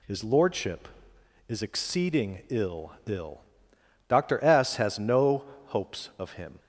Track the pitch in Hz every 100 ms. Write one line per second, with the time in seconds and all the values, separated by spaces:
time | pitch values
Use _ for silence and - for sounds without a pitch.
0 | - 98 110 139 175 - - 82 - -
1 | - _ _ _ - 113 110 - - 180
2 | 180 156 101 92 - 120 95 82 80 -
3 | - 98 80 73 _ _ _ _ _ _
4 | _ 123 - 135 147 151 131 - 107 104
5 | 107 123 139 139 139 - - 110 95 -
6 | - - 92 - 82 -